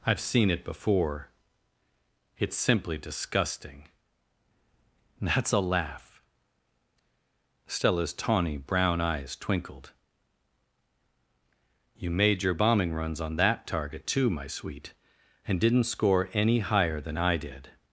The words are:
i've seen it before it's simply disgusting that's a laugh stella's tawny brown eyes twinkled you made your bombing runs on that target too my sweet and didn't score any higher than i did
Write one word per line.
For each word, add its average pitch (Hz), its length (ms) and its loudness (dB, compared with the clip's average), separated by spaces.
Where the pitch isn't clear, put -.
i've 110 140 2
seen 110 300 2
it 85 160 0
before 85 640 0
it's 98 200 -2
simply 87 400 0
disgusting 73 920 -6
that's 101 300 0
a 110 80 4
laugh 90 640 -4
stella's 87 460 0
tawny 87 440 0
brown 87 440 0
eyes 76 340 -2
twinkled 78 580 -6
you 87 140 -4
made 98 320 2
your 92 120 2
bombing 101 380 2
runs 80 260 -4
on 80 180 -4
that 101 300 2
target 73 400 -6
too 131 240 0
my 69 160 -4
sweet - 460 -10
and 92 120 0
didn't 117 240 4
score 95 500 2
any 110 280 2
higher 92 400 0
than 78 160 -6
i 87 200 2
did 67 340 -10